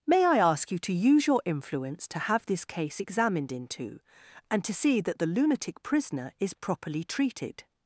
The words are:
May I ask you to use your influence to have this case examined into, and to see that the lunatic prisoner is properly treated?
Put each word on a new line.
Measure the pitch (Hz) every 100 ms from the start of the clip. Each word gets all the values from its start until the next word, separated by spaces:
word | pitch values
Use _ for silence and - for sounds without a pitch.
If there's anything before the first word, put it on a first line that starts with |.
| -
May | 370
I | 359 277
ask | 175 151 -
you | 175
to | -
use | 180 233 294 294
your | 262
influence | 180 147 135 139 131 143 -
to | -
have | - 226
this | - 185
case | - - 151 -
examined | - 185 226 175 135
into, | 127 123 - 117 - _ _ - - _
and | 214
to | -
see | 202 294 240
that | 180 -
the | 165
lunatic | 185 302 262 - -
prisoner | - 294 - 139 127 _
is | 196
properly | - - 170 - 151
treated? | 165 - 269 - 123 - _ _